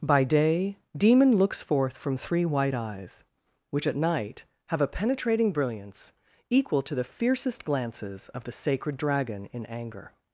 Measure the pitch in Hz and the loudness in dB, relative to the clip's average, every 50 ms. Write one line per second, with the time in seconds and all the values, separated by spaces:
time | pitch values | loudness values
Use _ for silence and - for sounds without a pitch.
0 | - 139 147 139 135 123 156 156 151 156 160 175 190 202 202 _ _ _ - 143 | 2 4 4 4 4 4 4 4 4 4 2 0 -2 -4 -6 _ _ _ -2 4
1 | 196 220 247 262 277 269 240 185 190 202 - - - - 156 139 135 131 - - | 6 6 8 8 8 6 6 6 4 2 0 -8 -4 0 0 2 2 0 -4 -6
2 | - 147 135 127 - - 175 175 175 170 147 139 139 139 135 123 113 110 104 95 | -4 -4 -4 -4 -2 -2 0 0 0 0 0 0 0 0 -2 -2 -4 -6 -8 -10
3 | 98 - - - _ _ _ _ _ _ _ _ _ _ - 143 - 151 110 139 | -12 -14 -16 -20 _ _ _ _ _ _ _ _ _ _ -4 -2 -2 0 -2 0
4 | 151 170 170 135 107 101 - - - _ _ _ _ _ 170 139 143 135 - - | 0 0 0 -2 -4 -6 -10 -14 -18 _ _ _ _ _ 0 0 0 0 0 -2
5 | 196 233 269 254 - 240 226 220 226 208 156 147 139 123 113 104 98 101 95 - | 0 0 -2 -2 0 -2 0 2 2 0 2 0 -2 -2 -4 -8 -10 -14 -18 -18
6 | - - _ _ _ _ _ _ _ _ 240 269 269 - 165 139 131 - 156 127 | -20 -20 _ _ _ _ _ _ _ _ 2 2 2 2 0 -2 0 0 -4 -4
7 | 123 - - - 226 240 262 - - 165 - - - 156 143 135 123 113 - - | -4 -4 -4 -2 0 0 0 0 0 -4 -4 -4 -4 -2 -2 0 -2 -4 -6 -8
8 | 110 98 98 95 - - - 127 - 123 - - - 147 139 131 - 156 139 131 | -10 -8 -8 -10 -14 -10 -12 -10 -10 -8 -10 -4 -2 -2 -2 0 -2 -6 -4 -2
9 | 151 147 143 139 135 120 107 98 98 - - 120 110 - 117 120 117 117 107 98 | -2 0 0 0 0 -2 -6 -8 -10 -10 -8 -10 -8 -8 -8 -8 -8 -10 -10 -12
10 | - - _ _ _ _ | -16 -16 _ _ _ _